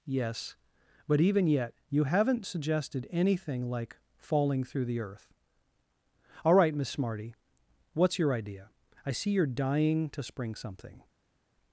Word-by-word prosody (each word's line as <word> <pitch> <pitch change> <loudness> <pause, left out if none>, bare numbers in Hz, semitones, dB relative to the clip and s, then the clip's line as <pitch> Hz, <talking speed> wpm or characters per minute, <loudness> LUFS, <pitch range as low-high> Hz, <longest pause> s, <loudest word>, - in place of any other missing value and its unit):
"Yes, 125 -5 -3 0.5
but 150 0 +4
even 195 +1 +4
yet, 130 -6 +1 0.2
you 150 +1 +3
haven't 210 - +2
suggested 155 -7 -3
anything 175 -9 0
like 120 -2 -6 0.2
falling 140 -4 +1
through 130 0 -3
the 120 -1 -2
earth." 100 -1 -11 1.1
"All 165 +2 +7
right, 165 -6 +7
Miss 140 -4 -2
Smarty, 115 -4 -5 0.6
what's 180 +3 +3
your 150 -5 +3
idea? 105 -3 -7 0.3
I 140 - -2
see 205 - -2
you're 190 -6 +3
dying 150 +4 +1
to 140 - -7
spring 115 -2 -7
something." 100 -4 -13
140 Hz, 140 wpm, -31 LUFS, 120-160 Hz, 1.1 s, All